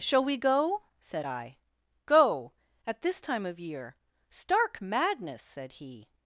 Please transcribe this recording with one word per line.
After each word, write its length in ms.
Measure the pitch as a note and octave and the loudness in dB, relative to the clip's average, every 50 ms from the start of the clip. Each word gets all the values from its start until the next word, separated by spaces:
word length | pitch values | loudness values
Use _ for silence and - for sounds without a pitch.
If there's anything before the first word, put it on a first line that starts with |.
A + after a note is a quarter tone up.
'"Shall 220 | - - C#4 C4 C4+ | 0 4 2 2 4
we 120 | C#4 C#4+ | 2 -2
go?" 460 | B3 - C4+ C4 C#4 D4+ E4 G4 G#4+ _ _ _ _ | 2 2 4 4 4 4 2 -2 -4 _ _ _ _
said 260 | _ - - D#3+ C#3+ | _ -8 -8 -6 -4
I. 320 | C#3 B2+ B2 A#2+ B2 C3 _ _ _ _ _ _ _ _ _ _ | -4 -6 -6 -8 -12 -16 _ _ _ _ _ _ _ _ _ _
'"Go! 480 | - D4 D#4+ D4 A#3 E3 C3+ A#2 - _ _ _ _ _ _ _ | 6 8 8 8 8 4 -2 -6 -12 _ _ _ _ _ _ _
At 160 | - A3+ _ | -8 -8 _
this 180 | - F4+ F4+ - | -2 -2 -2 -2
time 280 | - - C4 G#3+ G3 | -4 -4 -4 -2 -2
of 120 | F3+ F3 E3+ | -6 -6 -8
year? 380 | F3 E3 D3+ C3+ B2+ A#2 _ _ _ _ _ _ _ _ | -10 -8 -8 -8 -10 -12 _ _ _ _ _ _ _ _
Stark 500 | - - - - F4 A4 A#4 G4+ - - | -20 -18 -2 0 2 2 2 0 -2 -10
madness," 640 | G3+ F#3 G#3 B3 D#4 G4 G4+ C4 F#3+ D#3 B2+ A2+ | -8 -4 -2 0 0 0 -2 -4 -6 -10 -10 -10
said 320 | - - - C#3+ C3 C3 - | -16 -16 -12 -12 -12 -12 -14
he. 340 | - D3 C3 B2+ A2 G#2 _ _ _ _ | -16 -14 -14 -14 -16 -20 _ _ _ _